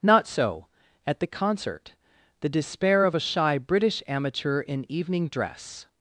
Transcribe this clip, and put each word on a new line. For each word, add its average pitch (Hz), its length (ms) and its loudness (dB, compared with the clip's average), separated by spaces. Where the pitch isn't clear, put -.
Not 208 240 6
so, 95 400 -2
at 147 140 0
the 175 80 0
concert, 196 640 -4
the 151 80 -2
despair 190 560 2
of 170 120 2
a 165 40 0
shy 151 380 0
British 196 500 0
amateur 139 540 -2
in 135 300 -6
evening 170 360 -2
dress. - 600 -6